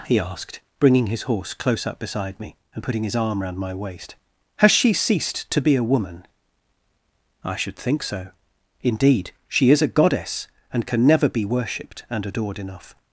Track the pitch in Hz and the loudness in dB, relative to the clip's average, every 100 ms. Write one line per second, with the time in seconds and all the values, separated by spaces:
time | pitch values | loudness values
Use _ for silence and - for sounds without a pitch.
0 | - 117 90 92 - - _ _ 139 127 | 2 0 0 -10 -12 -16 _ _ 4 6
1 | 110 110 - 107 90 - 131 110 110 - | 2 -4 -2 -4 -4 -4 -2 -2 -4 -6
2 | 104 107 95 - 107 - _ - - 113 | -8 -6 -6 -8 -14 -14 _ -10 -6 -4
3 | 107 113 110 104 92 90 95 92 101 90 | -2 -2 -2 -2 -4 -6 -6 -6 -8 -10
4 | - - _ _ _ - 208 - 240 - | -18 -20 _ _ _ 2 4 4 2 2
5 | - 185 - - - 151 147 135 117 131 | 2 0 0 -8 -2 0 2 2 2 0
6 | 92 85 - _ _ _ _ _ _ _ | 0 -10 -18 _ _ _ _ _ _ _
7 | _ _ _ _ - 95 - - 123 135 | _ _ _ _ -8 -6 -6 -6 -4 -2
8 | - 98 92 _ _ _ _ _ 123 110 | -4 -8 -10 _ _ _ _ _ -2 4
9 | 139 120 - _ _ - 123 147 139 - | 4 4 0 _ _ 2 4 6 4 4
10 | 180 104 - - - _ _ 120 - 120 | 2 2 -4 -10 -12 _ _ -4 0 4
11 | 127 156 143 120 101 123 117 - - - | 4 6 2 0 -2 -2 -4 -8 -12 -18
12 | - 113 98 104 104 98 95 95 - _ | -8 -6 -4 -4 -4 -6 -8 -10 -18 _
13 | _ | _